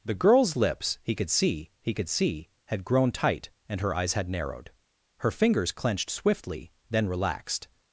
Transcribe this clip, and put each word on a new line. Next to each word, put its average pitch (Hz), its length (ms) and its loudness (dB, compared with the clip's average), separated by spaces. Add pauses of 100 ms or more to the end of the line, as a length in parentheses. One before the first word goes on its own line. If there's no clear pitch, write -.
The 107 100 -4
girl's 202 420 6
lips, - 480 0
he 113 120 -2
could - 140 -4
see 87 400 0 (120)
he 117 120 -2
could 95 140 -4
see, 98 400 -2 (180)
had 98 180 -6
grown 131 260 2
tight, 110 400 -2 (180)
and 101 120 -4
her 98 140 0
eyes 90 180 0
had 92 160 -2
narrowed. 73 420 -6 (480)
Her 117 120 2
fingers 160 420 2
clenched - 380 -4
swiftly, - 600 -2 (180)
then 110 200 0
relaxed. 90 580 -4 (260)